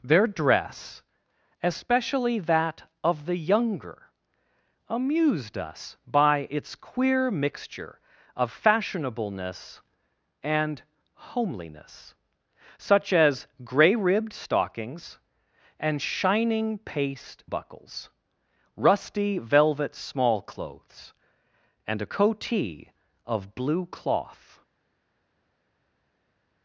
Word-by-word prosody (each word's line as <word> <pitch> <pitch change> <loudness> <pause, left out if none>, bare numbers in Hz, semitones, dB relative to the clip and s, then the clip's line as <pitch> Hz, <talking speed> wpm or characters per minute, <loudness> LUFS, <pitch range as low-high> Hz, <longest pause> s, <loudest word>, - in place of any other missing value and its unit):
Their 160 - +6
dress, 170 - 0 0.6
especially 240 - +1
that 160 -3 0
of 160 -2 0
the 175 0 0
younger, 210 +6 -1 0.8
amused 255 - 0
us 80 0 -10
by 145 -1 +4
its 150 0 -5
queer 260 0 0
mixture 145 - -5 0.4
of 125 -2 -1
fashionableness 115 - -1 0.6
and 155 -2 -1 0.3
homeliness, 130 - -8 0.6
such 200 -1 +3
as 150 -6 +5 0.2
grey 150 - +6
ribbed 215 +1 +1
stockings 125 +9 -4 0.6
and 155 -1 -1
shining 220 +6 +1
paste 140 - -6
buckles, - - -9 0.7
rusty 205 0 +2
velvet 145 +4 +3
small 120 -6 0
clothes - - -13 0.7
and 110 0 -3
a 105 - -4
coatee 205 - -1 0.4
of 105 -3 -4
blue 150 +8 -1
cloth. - - -5
160 Hz, 80 wpm, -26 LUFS, 135-215 Hz, 0.8 s, Their